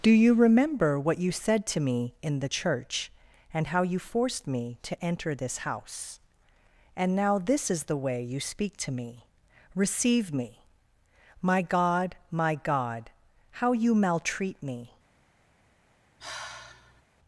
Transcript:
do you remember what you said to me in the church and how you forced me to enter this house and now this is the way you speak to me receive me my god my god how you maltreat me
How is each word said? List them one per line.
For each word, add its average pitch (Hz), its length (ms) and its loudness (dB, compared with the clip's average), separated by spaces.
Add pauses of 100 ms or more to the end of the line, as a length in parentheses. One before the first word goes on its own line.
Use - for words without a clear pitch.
do 220 60 6
you 226 240 8
remember 226 640 6
what 156 200 0
you 180 120 0
said 214 360 0
to - 120 -2
me 123 440 0
in 147 160 -2
the 185 100 -2
church - 640 -4 (400)
and 160 160 -2
how 180 140 0
you 180 180 -2
forced - 480 -4
me 120 340 -6
to - 220 -8
enter 170 320 -4
this - 220 -6
house - 640 -10 (760)
and 185 180 0
now 202 240 2
this 240 320 0
is 170 140 -2
the 151 140 -4
way 127 240 -4
you 123 180 -6
speak - 380 -8
to - 140 -8
me 120 340 -10 (500)
receive 202 560 0
me 120 320 -6 (760)
my 185 180 2
god 180 560 0 (160)
my 160 240 0
god 123 540 -4 (400)
how 247 240 0
you 233 200 2
maltreat 190 680 0
me 120 300 -10 (2250)